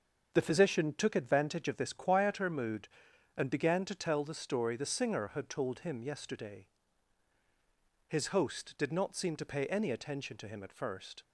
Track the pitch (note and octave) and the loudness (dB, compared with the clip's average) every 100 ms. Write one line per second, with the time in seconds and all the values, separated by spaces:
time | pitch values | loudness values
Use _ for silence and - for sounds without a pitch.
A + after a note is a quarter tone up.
0 | _ _ _ E3 - D#3+ G3 - D#3 C#3+ | _ _ _ 0 2 6 6 6 0 2
1 | G#3+ G3+ B2 C#3+ D3+ E3+ D3 A#2+ A#2+ - | 2 2 4 4 4 -2 -2 -2 -4 -2
2 | - F#3+ G3+ G3 F#3 D3+ A#2 G#2+ - - | 4 6 4 0 -2 0 -2 -4 -8 -20
3 | - _ _ - C#3 C#3+ E3 F3 F#3+ G3+ | -20 _ _ -4 0 2 4 4 0 -4
4 | E3+ D3 D3 D#3 - C3 A#2 A#2 C#3+ - | 0 0 0 -8 -2 0 2 0 -2 0
5 | B3 E3 G2+ D3+ C3 - B2+ B2 F3+ B2 | 0 0 -2 -4 -6 -2 -2 -2 -6 -6
6 | B2 D3 - C3 G#2+ G2+ F#2+ _ _ _ | -6 -8 -8 -8 -8 -12 -18 _ _ _
7 | _ _ _ _ _ _ _ _ _ _ | _ _ _ _ _ _ _ _ _ _
8 | _ D#3 - G3 B2+ - - - C#3 E3 | _ -2 2 2 2 -2 -12 -4 -2 0
9 | G3 - F#3 D#3 - C#3+ C#3 G3+ G3+ A2+ | -2 -2 -4 -4 -4 -2 0 0 0 -2
10 | - C#3+ - A2 G#2 G#2+ G2 - B2 F#2+ | -4 -6 -6 -10 -10 -10 -12 -6 -6 -6
11 | - - _ | -10 -18 _